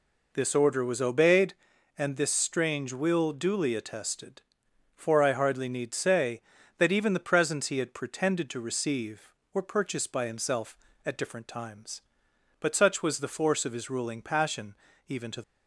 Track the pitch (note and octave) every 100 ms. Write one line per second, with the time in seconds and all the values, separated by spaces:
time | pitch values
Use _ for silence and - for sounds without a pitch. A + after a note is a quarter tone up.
0 | _ _ _ - B2+ D3 D3 C3 B2 A#2
1 | B2+ B2+ E3 F#3 F#3+ - _ _ _ -
2 | C#3+ C3+ C#3+ - - E3+ D#3+ D3 C3 B2+
3 | D#3+ E3+ D#3+ C#3+ F3+ G#3 C#3+ A2 - A2+
4 | G2 - - - _ _ _ _ _ _
5 | - D3+ C#3+ B2+ C#3 C3 B2+ B2 A#2 -
6 | F#3 F#3 B2+ A#2 _ _ - _ E3+ G3+
7 | G#3+ F3+ - F3 D#3+ D3+ - C3+ B2 -
8 | B2 - F#3+ F3+ C#3+ B2+ A#2 - D#3 C#3
9 | G#2+ G#2+ - _ _ G3 F#3+ G#3+ G3 D3+
10 | - C3 A#2+ A2+ - A#2+ A2 - _ _
11 | D3+ B2+ - A#2 A2+ A#2+ A#2 G#2+ A2 -
12 | _ _ _ _ _ _ D#3 - G3+ -
13 | E3 C#3 C#3 - D#3 D3 C3+ A#2 A2+ B2+
14 | A#2 A2+ - D#3 D#3 - G#2+ G2+ _ _
15 | _ C3+ A#2 A2+ A2 _